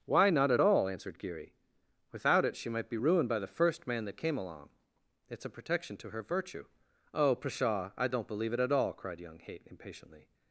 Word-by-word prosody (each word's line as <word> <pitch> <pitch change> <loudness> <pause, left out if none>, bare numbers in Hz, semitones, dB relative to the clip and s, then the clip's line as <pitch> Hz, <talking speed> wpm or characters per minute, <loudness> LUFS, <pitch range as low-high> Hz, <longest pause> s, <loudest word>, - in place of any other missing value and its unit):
"Why, 200 - +6
not 140 -6 +4
at 120 - +5
all," 200 - +5
answered 95 -3 -8
Geary. - - -9 0.6
"Without - - +4
it - - -1
she - - -7
might 115 -1 -4
be 115 - -4
ruined 150 +5 +3
by 115 -2 +1
the 100 - -5
first 170 - 0
man 120 -3 -2
that 100 - -8
came 160 -2 -1
along. 80 - -9 0.6
It's - - -11
a - - -6
protection - - -4
to - - -12
her 110 0 -6
virtue." 185 - -5 0.5
"Oh, 145 -4 +4
pshaw! 105 -6 -2
I 125 +2 +1
don't 120 -3 -3
believe 110 +1 -3
it 120 - -1
at 125 +2 +2
all," 140 - +2
cried 90 -3 -10
young 85 -2 -14
Haight, - - -13
impatiently. 75 -1 -17
120 Hz, 210 wpm, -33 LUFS, 100-145 Hz, 0.6 s, Why